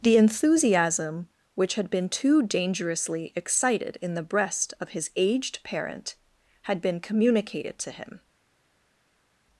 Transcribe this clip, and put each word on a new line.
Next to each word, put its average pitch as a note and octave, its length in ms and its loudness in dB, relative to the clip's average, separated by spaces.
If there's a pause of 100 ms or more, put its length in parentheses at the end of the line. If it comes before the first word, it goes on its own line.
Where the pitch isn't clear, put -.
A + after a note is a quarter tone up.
The A3+ 140 8
enthusiasm F#3+ 1120 4 (240)
which F#3+ 220 0
had G3 160 -4
been F#3 180 0
too C#4+ 320 2
dangerously F3 920 -4
excited - 640 -2
in F3 140 -4
the E3 80 -4
breast - 560 -2
of F3 100 -8
his - 260 -8
aged G#3+ 480 0
parent - 520 -8 (480)
had F#3+ 180 -4
been F3 180 -2
communicated G#3+ 800 0
to - 120 -10
him. - 300 -16 (1400)